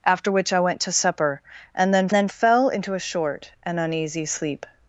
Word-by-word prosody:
After 185 Hz, +3 st, +2 dB
which 190 Hz, -1 st, +1 dB
I 185 Hz, -, +3 dB
went 180 Hz, -1 st, 0 dB
to 185 Hz, -, -1 dB
supper, 155 Hz, -6 st, +1 dB, 0.3 s
and 185 Hz, +1 st, +2 dB
then 190 Hz, -1 st, +3 dB
then 200 Hz, -1 st, +4 dB
fell 230 Hz, +6 st, +4 dB
into 195 Hz, -5 st, -3 dB
a 190 Hz, -, -3 dB
short 160 Hz, -5 st, -5 dB
and 170 Hz, -1 st, -4 dB
uneasy 160 Hz, -1 st, -3 dB
sleep. 155 Hz, -2 st, -4 dB
180 Hz, 195 wpm, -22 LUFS, 160-195 Hz, 0.3 s, then